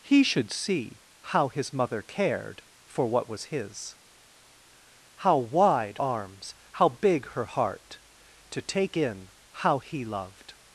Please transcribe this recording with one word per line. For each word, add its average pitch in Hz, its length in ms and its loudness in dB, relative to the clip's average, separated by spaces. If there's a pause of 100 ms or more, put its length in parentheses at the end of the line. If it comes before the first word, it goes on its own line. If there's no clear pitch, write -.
He 277 220 6
should 131 280 0
see - 480 -4 (220)
how 147 280 0
his 135 220 -6
mother 120 300 -2
cared 107 640 -4 (220)
for 135 220 -2
what 117 220 0
was 107 160 -10
his! 104 500 -10 (1200)
how 175 220 4
wide 127 640 2
arms, 104 540 -6 (180)
how 175 180 4
big 151 380 0
her 117 180 -6
heart, - 540 -4 (500)
to - 100 -6
take 190 380 -4
in 107 340 -4 (220)
how 151 320 2
he 139 200 -8
loved! 98 500 -10 (200)